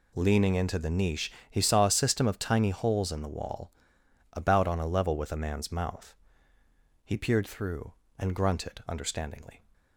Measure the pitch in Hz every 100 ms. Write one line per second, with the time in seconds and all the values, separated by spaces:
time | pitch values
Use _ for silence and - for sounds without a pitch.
0 | _ - 92 104 98 92 92 92 80 87
1 | 92 76 - - - 104 - 110 101 -
2 | 135 - 123 - - 113 107 90 117 104
3 | 90 78 76 76 - - - _ _ _
4 | _ _ _ - 82 98 92 85 82 90
5 | 87 76 76 78 76 73 - 87 85 -
6 | - _ - _ _ _ _ _ _ _
7 | _ 110 - 113 95 - 98 78 - _
8 | _ - 95 90 95 85 - - - 82
9 | 69 - 78 80 78 - _ _ _